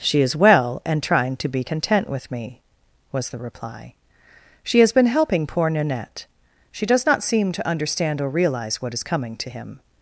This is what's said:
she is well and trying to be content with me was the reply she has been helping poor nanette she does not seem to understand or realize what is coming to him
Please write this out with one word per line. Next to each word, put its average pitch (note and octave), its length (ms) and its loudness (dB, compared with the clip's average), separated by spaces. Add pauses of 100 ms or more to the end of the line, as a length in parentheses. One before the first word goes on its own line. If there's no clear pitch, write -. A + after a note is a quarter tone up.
she - 180 2
is B2+ 140 0
well D3 480 6
and D#3 200 0
trying C3 340 0
to - 100 -6
be C3 160 -2
content D#3+ 480 -2
with C3+ 220 -8
me A#2+ 300 -10 (500)
was C3 180 -4
the B2+ 80 -10
reply A#2 580 -12 (680)
she - 160 4
has A3+ 140 6
been B3 140 6
helping A#3 380 0
poor D#3+ 240 0
nanette D3 560 -4 (460)
she - 140 -6
does B3 200 2
not D4 160 2
seem G#3 300 0
to - 160 -6
understand D3 540 -2
or C#3 80 -2
realize C3 520 -2
what A#2+ 120 -6
is A#2 100 -8
coming A#2+ 320 -4
to B2 140 -12
him A2+ 320 -12 (220)